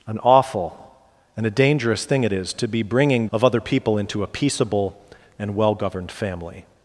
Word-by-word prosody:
An 110 Hz, 0 st, -7 dB
awful 130 Hz, +1 st, +4 dB, 0.6 s
and 110 Hz, -, -3 dB
a 110 Hz, -, 0 dB
dangerous 135 Hz, -2 st, +2 dB
thing 135 Hz, -3 st, +1 dB
it 110 Hz, -3 st, 0 dB
is 95 Hz, -1 st, -4 dB
to 120 Hz, -, -3 dB
be 115 Hz, +1 st, -2 dB
bringing 120 Hz, +1 st, +2 dB
of 110 Hz, +3 st, -2 dB
other 120 Hz, -2 st, +4 dB
people 110 Hz, -1 st, 0 dB
into 105 Hz, 0 st, -4 dB
a -, -, -5 dB
peaceable 105 Hz, -, -1 dB, 0.4 s
and 105 Hz, -1 st, -6 dB
well 105 Hz, 0 st, +2 dB
governed 95 Hz, -3 st, -6 dB
family!" 95 Hz, -3 st, -9 dB
110 Hz, 185 wpm, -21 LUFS, 100-125 Hz, 0.6 s, awful